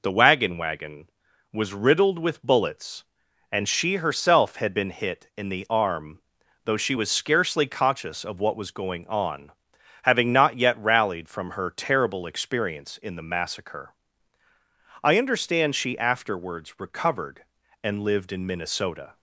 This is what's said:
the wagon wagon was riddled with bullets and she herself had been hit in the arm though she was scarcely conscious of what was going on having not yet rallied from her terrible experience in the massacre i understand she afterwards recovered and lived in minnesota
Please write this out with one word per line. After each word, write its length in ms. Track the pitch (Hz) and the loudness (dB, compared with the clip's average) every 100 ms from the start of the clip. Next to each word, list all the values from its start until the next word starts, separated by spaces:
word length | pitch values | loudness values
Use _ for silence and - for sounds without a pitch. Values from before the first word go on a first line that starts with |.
the 80 | 98 | 0
wagon 460 | 95 127 156 104 85 | 6 8 8 0 -2
wagon 520 | 82 78 78 73 78 _ _ _ _ | -6 -6 -12 -16 -20 _ _ _ _
was 220 | 107 104 | -4 -4
riddled 420 | 101 117 165 196 170 | 2 4 6 4 0
with 260 | 165 156 | -4 -4
bullets 600 | 123 127 82 - - - _ _ _ _ _ | 2 4 4 -6 -14 -14 _ _ _ _ _
and 160 | 104 104 | -4 -2
she 300 | - 170 190 | -2 -2 -2
herself 580 | 160 - 180 165 107 | -2 0 4 6 4
had 200 | - 110 | -2 -4
been 180 | 95 98 | -2 -4
hit 360 | - 98 87 _ | -4 -6 -6 _
in 140 | - 98 | -10 -6
the 180 | 92 - | -6 -2
arm 480 | 110 101 82 76 90 _ _ _ _ | 0 0 -2 -8 -18 _ _ _ _
though 120 | - 107 | -4 -2
she 180 | - | -2
was 180 | 131 107 | -2 -2
scarcely 560 | - - 160 180 160 139 | -2 2 0 2 0 -2
conscious 580 | - 135 135 82 80 | 2 0 0 -8 -10
of 160 | 101 95 | -10 -2
what 160 | 107 104 | -2 -2
was 140 | 95 | -10
going 360 | - 92 87 82 | -6 -6 -6 -4
on 440 | 104 90 71 73 _ _ _ _ - | -2 -2 -6 -14 _ _ _ _ -2
having 280 | 131 123 120 | 2 4 4
not 260 | 127 139 123 | 6 4 6
yet 240 | 123 113 | 2 2
rallied 460 | 107 113 104 85 78 | 4 4 4 -2 -8
from 240 | - 90 | -8 -8
her 180 | 98 90 | -4 -6
terrible 560 | - - 135 117 95 85 | -6 0 2 2 -2 -8
experience 720 | - - 123 101 76 71 - | -8 -6 -4 -4 -6 -14 -12
in 140 | 107 85 | -10 -10
the 60 | |
massacre 680 | 80 87 87 - - 73 67 _ _ _ _ _ _ _ _ _ _ - | -4 -4 -4 -8 -12 -16 -16 _ _ _ _ _ _ _ _ _ _ 0
i 140 | 147 190 | 4 4
understand 580 | 262 226 - 165 151 135 | 2 -2 0 2 2 0
she 220 | 127 113 | -4 -2
afterwards 840 | 120 123 - 95 90 85 78 - | 0 0 -2 -6 -6 -10 -12 -14
recovered 640 | 92 - 170 117 73 67 _ _ _ _ | -12 -2 -2 -2 -8 -12 _ _ _ _
and 180 | 107 104 | -6 -2
lived 300 | 104 101 92 | 0 -2 -2
in 140 | 92 92 | -6 -4
minnesota 680 | 90 90 - 95 78 71 _ | -6 -6 -4 -4 -6 -16 _